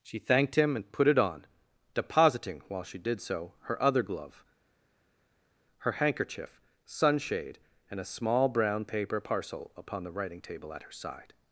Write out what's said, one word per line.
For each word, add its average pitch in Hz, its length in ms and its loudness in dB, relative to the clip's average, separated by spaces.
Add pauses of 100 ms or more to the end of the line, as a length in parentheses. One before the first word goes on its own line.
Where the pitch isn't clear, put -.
She - 160 -8
thanked 135 380 4
him 151 180 4
and 113 180 -6
put 135 160 4
it 143 120 6
on, 90 260 0 (480)
depositing, 117 720 2
while 92 160 -6
she 92 160 -12
did 110 220 -4
so, 87 400 -6
her - 200 -4
other 131 220 4
glove, 82 400 -8 (1400)
her 120 140 -2
handkerchief, - 680 -2 (240)
sunshade 104 760 0 (320)
and 98 100 -6
a 90 40 -8
small 120 440 0
brown 107 360 0
paper 107 360 -4
parcel 87 560 -6
upon 95 260 -8
the 90 80 -10
writing 87 300 -8
table 78 320 -12
at 76 120 -12
her - 80 -20
side. - 400 -12 (180)